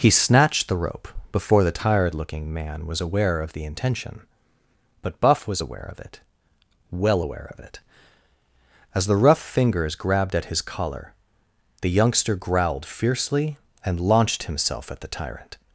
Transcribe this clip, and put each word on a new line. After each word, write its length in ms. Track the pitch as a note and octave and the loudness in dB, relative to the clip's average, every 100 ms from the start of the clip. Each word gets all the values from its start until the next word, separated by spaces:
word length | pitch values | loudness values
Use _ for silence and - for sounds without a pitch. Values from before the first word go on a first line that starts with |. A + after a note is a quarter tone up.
He 80 | A2+ | 6
snatched 580 | - - B2 D3+ - - | 4 6 6 6 0 -2
the 160 | F2+ | -2
rope 260 | E2+ - - - - | -4 -6 -12 -12 -4
before 320 | G2+ - G#2 | -4 4 4
the 140 | F2+ - | 6 2
tired 380 | A2 G#2 F2+ | 2 2 2
looking 360 | D#2+ D#2 D#2 D#2 | -2 -6 -6 -6
man 360 | D#2+ D2+ D#2 D#2+ | -6 -6 -8 -6
was 140 | D#2+ | -6
aware 380 | E2+ G2+ G2+ E2 | -2 0 0 0
of 140 | D#2+ | -4
the 100 | D#2 | -8
intention. 580 | D2+ - B2+ A#2+ - - - _ _ _ _ _ _ _ | -8 -4 -2 -2 -6 -14 -20 _ _ _ _ _ _ _
But 180 | F#2 - | -10 2
Buff 260 | B2+ D3 - | 2 2 -2
was 140 | F#2+ | -6
aware 300 | C2+ G#1+ - | -6 -8 -12
of 80 | - | -14
it 220 | - - _ _ _ _ _ _ _ | -16 -20 _ _ _ _ _ _ _
well 320 | F2+ G#2 F#2+ | 0 2 2
aware 320 | D#2 C2+ C#2 - | 0 -8 -12 -16
of 60 | |
it. 160 | - - _ _ _ _ _ _ _ _ _ _ _ | -18 -20 _ _ _ _ _ _ _ _ _ _ _
As 140 | G2 F#2+ | -4 2
the 80 | G2+ | 6
rough 260 | C3 D#3 | 6 6
fingers 540 | - - B2 F2+ D#2+ - | 2 2 2 2 -2 -4
grabbed 400 | F#2 G2 F#2+ E2+ | 0 0 2 -2
at 180 | - | -2
his 80 | D#2+ | -6
collar, 520 | - - E2 C#2 - _ _ _ _ _ _ _ | -6 -6 -6 -6 -14 _ _ _ _ _ _ _
the 80 | F#2 | 0
youngster 460 | F2+ A#2 - - | 4 4 2 -2
growled 500 | F#2+ - F2+ F2 C#2 | -4 0 2 2 -2
fiercely 720 | C#2 - A2+ B2+ - C#3+ D#3 C#3+ _ _ G2+ | -8 -2 -2 -2 -2 -2 -2 -8 _ _ -4
and 120 | E2+ | 0
launched 460 | F2+ A2+ A2 - | 4 4 4 0
himself 480 | - D2 - - - | -4 -4 -4 -4 -8
at 80 | - | -12
the 80 | - | -10
tyrant. 480 | - C#2 - - - _ | -8 -8 -10 -16 -20 _